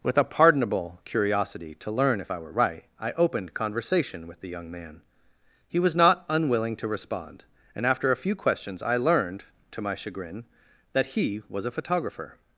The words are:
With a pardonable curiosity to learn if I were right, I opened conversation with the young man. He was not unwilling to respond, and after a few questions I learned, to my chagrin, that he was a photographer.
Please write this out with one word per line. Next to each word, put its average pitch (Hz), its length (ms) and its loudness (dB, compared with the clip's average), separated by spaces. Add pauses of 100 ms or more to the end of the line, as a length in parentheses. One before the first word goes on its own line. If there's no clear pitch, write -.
With 131 140 2
a 147 60 6
pardonable 107 800 4
curiosity 101 680 0
to - 160 -8
learn 120 300 2
if 92 120 -6
I 90 80 -4
were 80 140 -12
right, 98 320 0 (160)
I 110 120 -4
opened 117 400 0
conversation 107 760 -2
with 82 100 -14
the 95 80 -10
young 85 240 -8
man. 82 300 -12 (680)
He 175 120 -2
was 175 140 2
not 175 360 6
unwilling 120 480 2
to 120 100 -6
respond, 95 560 -6 (320)
and 113 100 -4
after 131 260 2
a 123 60 2
few 196 200 -2
questions 98 440 -2
I 120 140 0
learned, 123 500 2 (260)
to - 100 -8
my 101 140 -2
chagrin, 95 500 -8 (480)
that 131 140 2
he 107 420 -2
was 98 160 -4
a 120 60 -4
photographer. - 680 -4 (180)